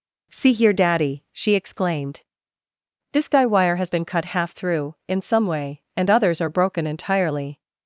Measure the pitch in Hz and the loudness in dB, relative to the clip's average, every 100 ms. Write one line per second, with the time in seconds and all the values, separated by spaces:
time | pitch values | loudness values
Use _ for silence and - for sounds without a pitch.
0 | _ _ _ - 262 220 226 190 175 170 | _ _ _ 0 2 4 4 4 2 2
1 | 143 139 _ - - 202 - - 185 156 | 0 -4 _ -4 0 0 -2 -4 -2 -2
2 | 139 139 _ _ _ _ _ _ _ _ | -6 -10 _ _ _ _ _ _ _ _
3 | _ 294 302 277 247 208 180 175 185 170 | _ -4 2 2 4 2 2 0 -2 -2
4 | 165 180 165 190 170 - 180 165 147 - | -2 -4 -2 -4 -4 -6 -4 -2 -4 -10
5 | - 185 - 226 202 156 143 147 _ - | -6 -6 0 0 2 -2 -6 -10 _ -2
6 | 185 226 202 165 160 170 185 - 156 151 | 2 4 2 0 -2 0 0 0 -4 -6
7 | - 196 175 147 143 147 _ _ | -2 0 0 -2 -6 -12 _ _